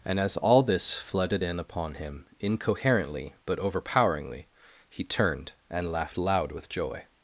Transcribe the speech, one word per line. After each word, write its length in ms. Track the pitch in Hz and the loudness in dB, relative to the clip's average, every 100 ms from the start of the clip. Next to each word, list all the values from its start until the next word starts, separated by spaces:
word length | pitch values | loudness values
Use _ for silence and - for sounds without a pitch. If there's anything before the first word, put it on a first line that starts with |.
And 160 | - 95 | 0 0
as 180 | 98 - | 2 2
all 260 | 107 127 | 6 6
this 360 | 123 92 - - | 6 2 0 -2
flooded 440 | - 95 92 98 | -2 -2 0 0
in 180 | 90 87 | -2 -4
upon 360 | 82 90 80 | -6 -6 -6
him, 320 | 73 76 71 - _ | -6 -8 -10 -16 _
incoherently 960 | 101 110 - 101 135 117 71 76 - - | -2 0 0 0 2 2 0 -6 -10 -12
but 140 | - 90 | -6 -2
overpoweringly, 880 | 95 90 - 131 110 76 71 62 - _ - - _ | -2 -4 0 4 4 2 -6 -12 -14 _ -20 -20 _
he 140 | - | -8
turned 500 | 92 - 98 71 76 - _ | -4 2 2 0 -10 -18 _
and 220 | 87 87 | -4 -2
laughed 260 | 82 82 - | -4 -4 -2
loud 340 | 90 95 73 | 0 0 0
with 180 | 73 - | -8 -8
joy. 360 | 92 73 - - _ | -6 -6 -8 -14 _